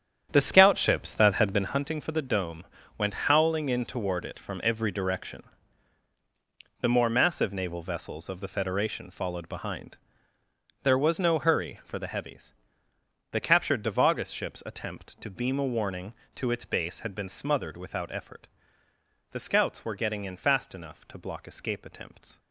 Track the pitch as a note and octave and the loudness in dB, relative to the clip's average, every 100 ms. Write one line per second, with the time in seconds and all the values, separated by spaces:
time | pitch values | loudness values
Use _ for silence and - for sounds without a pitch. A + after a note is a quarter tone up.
0 | _ _ _ C#3+ - F#3+ G3 - - E2 | _ _ _ 4 6 8 8 6 2 2
1 | - - G#2 G2+ G#2 G2+ G2 C#3+ C#3+ D#3 | -2 4 6 6 2 2 0 -2 -2 -4
2 | - D#3 C3+ G#2+ E2+ D#2+ - - - - | -2 -4 0 -2 0 -8 -14 -20 -20 -2
3 | G#2 - - D3+ D#3+ D#3+ D3 B2 A#2+ B2 | -2 0 4 6 6 2 0 0 0 -2
4 | G2+ F2+ D2+ - - F#2+ A#2 A2 A2+ G2 | 0 -2 -4 -10 -8 -2 -2 0 -2 0
5 | F#2 F#2 - - - _ _ _ _ _ | 0 -2 -6 -14 -18 _ _ _ _ _
6 | _ _ _ _ _ _ - _ A#2+ B2 | _ _ _ _ _ _ -20 _ 2 4
7 | A#2+ A#2+ E3 - A2 G2 F2+ E2+ F2 E2+ | 4 4 2 2 -2 0 -4 -4 -4 -6
8 | - D#2 - F#2 F#2+ - F#2+ F#2+ A2 - | -6 -8 -8 -8 -6 -4 -2 0 -2 -4
9 | F2+ - F#2 F2 E2+ F2 G#2 E2 G1+ - | -12 -6 -4 -4 -8 -8 -6 -8 -10 -20
10 | _ _ _ _ _ _ _ _ C#3 C3 | _ _ _ _ _ _ _ _ 2 4
11 | D3+ E3 F3 D#3+ E3 C3+ D#2+ - - G2+ | 4 2 2 4 4 2 0 -10 -10 -6
12 | F#2 G#2+ - - - _ _ _ _ _ | -4 -4 -6 -16 -20 _ _ _ _ _
13 | _ _ _ A2 - E3+ - B2 G#2+ G#2+ | _ _ _ -6 2 2 4 0 2 4
14 | D3 D3 F#2+ - F2+ - - - G2 F2 | 2 2 -4 -6 -8 -6 -10 -8 -10 -10
15 | - - G#2+ G2 B2 C#3 C3+ A#2 G#2 F2+ | -16 -12 -12 -4 -2 0 0 0 0 -2
16 | F#2 - _ - B2 A#2+ - F#2+ E2+ - | -8 -12 _ -4 -2 -2 -2 -2 -2 -6
17 | G#2+ G2 F#2+ - D3 C#3+ E2 F2 F2+ G2 | -8 -6 -6 -6 0 0 -2 -8 -6 -6
18 | F2 G2+ - - - _ _ _ _ _ | -4 -8 -10 -20 -20 _ _ _ _ _
19 | _ _ _ A#2+ - G3+ E3 - A2+ G2+ | _ _ _ -8 0 2 0 -2 -6 -2
20 | A2 G#2 G2 F2+ C#3+ C3+ - F2+ D#2+ - | -2 -2 -6 -2 0 0 -4 -12 -12 -14
21 | - - F#2+ E2 - - A#2 G#2 - - | -16 -10 -8 -8 -10 -8 -6 -6 -10 -14
22 | - - - - _ | -16 -16 -20 -20 _